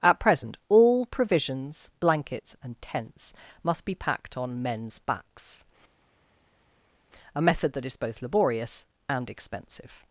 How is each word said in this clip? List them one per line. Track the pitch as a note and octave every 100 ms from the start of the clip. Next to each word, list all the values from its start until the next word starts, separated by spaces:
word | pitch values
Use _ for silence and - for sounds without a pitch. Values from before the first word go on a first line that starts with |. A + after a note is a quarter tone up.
At | F3 F3
present | A3+ E3 A2+ - _
all | G#3+ A#3 B3
provisions, | A#3+ - A3+ E3 - C3 C#3 D3+ - _
blankets, | E3+ D#3 - A#2 - -
and | B2 A#2
tents | - C3 A2 - - - - -
must | E3 E3
be | -
packed | F#3 - B2+ -
on | - B2+ B2
men's | B2 A2+ A2+ -
backs, | - B2 - - - - - _ _ _ _ _ _ _ _ _ _ _ _ _ _ - -
a | C#3+
method | E3+ E3 D#3+
that | C3+
is | B2+ -
both | A2+ A2+
laborious | B2 G3 D#3+ A2+ A#2+ - - _ -
and | C3 A#2+
expensive. | A2+ - G2+ - - - - _